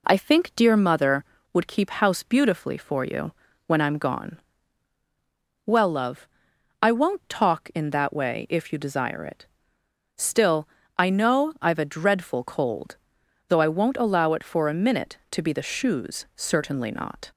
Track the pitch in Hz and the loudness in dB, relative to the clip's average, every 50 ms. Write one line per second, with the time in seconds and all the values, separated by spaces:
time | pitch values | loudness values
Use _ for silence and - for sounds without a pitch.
0 | _ - 190 196 - - 294 330 359 - _ - 233 233 220 214 196 175 165 151 | _ 4 2 2 4 4 4 4 4 0 _ 2 4 4 6 4 4 4 2 2
1 | 143 135 139 139 - _ _ _ _ _ - 175 165 - - - 196 - - - | 2 2 2 0 -2 _ _ _ _ _ -2 -2 -2 -2 -2 -2 -2 -2 -2 0
2 | 214 196 180 - - _ 233 262 285 233 175 - - 131 - - - - 147 135 | 0 2 0 -2 -4 _ 2 2 2 2 0 0 -4 -8 -8 -8 -6 -6 -4 -4
3 | 131 - - - - 160 - _ _ _ _ _ _ - 165 156 151 147 147 147 | -4 -4 -6 -6 -6 -8 -10 _ _ _ _ _ _ 0 0 2 2 0 -2 -2
4 | - 135 - - 50 - 165 - _ _ _ _ _ _ _ _ _ _ _ _ | -4 -4 -4 -6 -10 -14 -16 -18 _ _ _ _ _ _ _ _ _ _ _ _
5 | _ _ _ _ _ _ _ _ _ _ _ _ _ - 220 233 214 180 156 139 | _ _ _ _ _ _ _ _ _ _ _ _ _ 2 4 4 4 4 2 -2
6 | 127 120 135 - - _ _ _ _ _ _ _ _ _ _ _ - 226 233 226 | -4 -4 -6 -10 -16 _ _ _ _ _ _ _ _ _ _ _ 2 2 4 4
7 | 294 359 403 - _ _ - - 220 185 165 - _ - _ 165 151 151 143 143 | 2 0 0 -4 _ _ -2 2 2 2 2 0 _ -8 _ -6 -4 -2 -2 -2
8 | 143 - - 151 135 123 117 110 - _ - 165 - - - 147 143 139 139 139 | -2 -2 -2 -4 -4 -4 -4 -6 -6 _ -4 -4 -4 -4 -8 -8 -8 -6 -4 -4
9 | 127 - - - 80 71 - _ - _ _ _ _ _ _ _ _ _ _ _ | -4 -4 -6 -8 -12 -12 -14 _ -20 _ _ _ _ _ _ _ _ _ _ _
10 | _ _ _ - - - - 233 220 180 160 156 151 _ _ _ _ _ _ - | _ _ _ -6 -6 0 2 4 4 4 2 0 -2 _ _ _ _ _ _ 0
11 | 180 185 190 196 220 233 254 269 285 311 311 - - 165 165 160 151 147 - 156 | 0 2 2 2 2 2 4 2 0 -2 -4 -2 -2 0 0 0 -4 -6 -6 -2
12 | 160 202 202 190 170 - - 123 123 - - - 143 120 110 - - - - _ | 0 0 0 0 -2 -6 -6 -6 -6 -6 -4 -2 -2 -2 -2 -6 -8 -14 -18 _
13 | _ _ _ _ _ _ _ _ _ _ 180 165 156 156 160 180 208 254 269 - | _ _ _ _ _ _ _ _ _ _ 2 2 4 2 2 0 0 0 0 0
14 | 240 214 190 175 160 160 160 - - - - 170 156 151 156 170 196 254 247 147 | -2 0 2 2 2 2 0 -2 -4 -4 -2 -2 0 0 0 0 0 0 0 0
15 | - - - _ _ _ - - 160 165 147 - 147 - - - - 254 185 127 | -4 -6 -14 _ _ _ -8 -4 -4 -2 -4 -4 -6 -6 -6 -2 0 0 0 -2
16 | - - - - - _ _ - - - - 156 147 - 143 135 117 107 - - | -4 -8 -12 -12 -14 _ _ -12 -4 -2 0 -2 0 -2 -6 -4 -4 -6 -6 -8
17 | - - - - - - _ | -8 -10 -10 -14 -18 -18 _